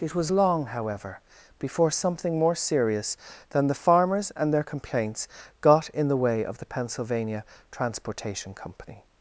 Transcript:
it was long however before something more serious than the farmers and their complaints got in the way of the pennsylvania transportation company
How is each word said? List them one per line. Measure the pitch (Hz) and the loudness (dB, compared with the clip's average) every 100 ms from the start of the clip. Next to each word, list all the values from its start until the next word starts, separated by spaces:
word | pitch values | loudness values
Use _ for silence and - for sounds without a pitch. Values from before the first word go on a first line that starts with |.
it | 160 | -2
was | 175 160 | -2 2
long | 190 190 165 127 | 4 4 2 -2
however | 120 110 101 98 92 _ - - _ | -4 -4 -6 -8 -14 _ -20 -20 _
before | 135 - 165 | -6 2 2
something | - 180 175 175 160 | 2 -2 -2 -2 2
more | 160 | 2
serious | 170 - 185 113 107 - - - - - | 2 0 2 2 0 -4 -10 -14 -20 -2
than | 143 139 | 0 2
the | |
farmers | 143 - 175 180 196 202 - | 2 4 6 4 0 -4 -2
and | 156 | 0
their | 151 | 0
complaints | 151 143 - 127 107 110 - - - _ | -2 -8 -4 -2 -2 -6 -12 -16 -20 _
got | 151 156 - | 6 6 4
in | - 147 | -2 0
the | |
way | 135 123 113 | 2 2 2
of | 107 113 | -2 -6
the | - | -8
pennsylvania | 131 120 - 113 117 110 107 - - _ | -6 -4 -6 -2 -2 -2 -6 -10 -20 _
transportation | - 123 107 - 107 110 98 95 | -4 -4 -4 -8 -6 -8 -8 -10
company | 95 87 - - 98 _ _ | -12 -14 -14 -18 -18 _ _